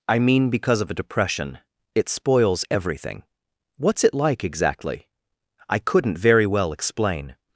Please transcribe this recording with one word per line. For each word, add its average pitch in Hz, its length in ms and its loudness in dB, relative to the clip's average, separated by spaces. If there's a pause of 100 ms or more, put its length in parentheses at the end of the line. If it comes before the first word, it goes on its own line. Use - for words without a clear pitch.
"I 113 120 2
mean 131 300 4
because 117 320 0
of 101 100 -4
a 90 40 -6
depression. - 640 -4 (360)
It 110 140 0
spoils 117 600 2
everything." 78 540 -6 (540)
"What's 180 260 0
it - 100 4
like 139 300 -2
exactly?" 76 640 -4 (640)
"I 107 100 -2
couldn't 113 380 0
very 113 280 4
well 98 280 -2
explain. 76 600 -4 (200)